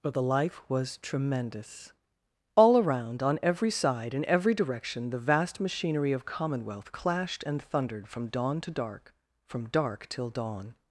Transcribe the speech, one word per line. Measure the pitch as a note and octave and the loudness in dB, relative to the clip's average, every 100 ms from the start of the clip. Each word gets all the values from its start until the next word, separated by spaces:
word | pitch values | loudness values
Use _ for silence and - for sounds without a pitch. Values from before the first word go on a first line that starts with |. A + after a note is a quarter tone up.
But | D3 | -2
the | C3 | 0
life | B2+ C3+ E3 - - | 2 2 0 -4 -4
was | C3 C3 - | -2 -2 -8
tremendous. | - C#3 C#3 C3 A#2+ - - - - _ _ _ _ _ _ | -6 -2 0 -2 -4 -8 -14 -18 -20 _ _ _ _ _ _
All | - A3 B3 | 8 8 8
around, | F3+ B2+ A#2 A#2+ | 4 0 -2 0
on | C3+ D3+ | 0 2
every | F3 F3 A3+ | 2 2 0
side, | - D3 A#2+ A#2 | 2 2 2 -2
in | C3+ | -4
every | D#3 F3+ G3+ | 2 4 4
direction | A3+ D3+ B2 - B2 A#2+ | 2 0 -2 -6 -6 -4
the | B2 | -2
vast | A#2+ D3+ F3 - | 2 2 2 -4
machinery | F#3+ - E3+ D3+ C#3+ | -4 -2 -2 0 0
of | C3 | 0
Commonwealth | - - D#3+ C3 G#2+ G2+ - | -4 -4 -2 -2 -4 -10 -12
clashed | - F3 F3 F3+ - | -4 -2 0 -4 -6
and | - D3 | -4 -4
thundered | - D3 B2+ G#2+ G2 | -2 -2 -2 -6 -10
from | A#2+ A#2+ | -8 -4
dawn | B2 B2+ D#3 | -2 0 -2
to | E3+ | -4
dark | D#3 A2+ G2+ - _ _ _ _ | -4 -6 -8 -18 _ _ _ _
from | B2 A2+ | -8 -2
dark | D#3 C3+ G#2 - | 0 0 -4 -10
till | - A#2+ | -6 -6
dawn. | A#2+ A2+ G#2 G#2 - _ | -4 -6 -6 -10 -16 _